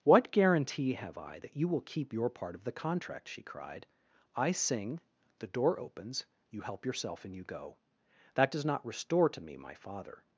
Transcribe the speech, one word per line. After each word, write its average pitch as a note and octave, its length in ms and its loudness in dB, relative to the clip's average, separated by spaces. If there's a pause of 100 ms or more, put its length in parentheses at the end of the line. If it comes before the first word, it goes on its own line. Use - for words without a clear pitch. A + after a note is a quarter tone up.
"What F#3+ 280 10
guarantee D#3 640 4
have - 240 -8
I D2+ 220 -12
that - 200 -12
you D3+ 100 0
will E3 140 0
keep - 320 -6
your A#2 160 0
part F2 260 -8
of F2+ 80 -18
the B2 80 -4
contract?" - 560 -6
she - 140 -12
cried. - 440 -12 (500)
"I C3+ 160 2
sing B2 500 -2 (380)
the A2 80 -8
door B2+ 320 2
opens A#2 460 -10 (240)
you G#2 120 -10
help G2 240 -10
yourself, A2+ 400 -6
and F#2+ 100 -10
you F#2 80 -12
go. D2 340 -12 (580)
That C3+ 160 4
does D3 140 -4
not D3 200 -2
restore E3 440 2
to G#2 120 -6
me D2+ 160 -12
my C#2 160 -14
father." G2 500 -12 (160)